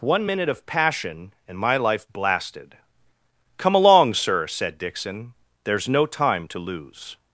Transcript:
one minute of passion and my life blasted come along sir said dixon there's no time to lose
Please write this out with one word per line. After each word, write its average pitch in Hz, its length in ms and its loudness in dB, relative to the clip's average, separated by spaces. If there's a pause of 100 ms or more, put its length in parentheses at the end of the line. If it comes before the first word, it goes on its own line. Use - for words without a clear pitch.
one 185 260 0
minute 190 220 -2
of - 180 -4
passion 98 680 -4 (120)
and 92 120 -14
my 117 180 0
life 110 380 0
blasted 92 640 -4 (800)
come 190 180 2
along 185 380 8
sir 87 340 -2
said 82 300 -6
dixon 98 560 -10 (320)
there's 104 240 -2
no 143 160 4
time 110 420 -2
to - 100 -12
lose 87 600 -12 (160)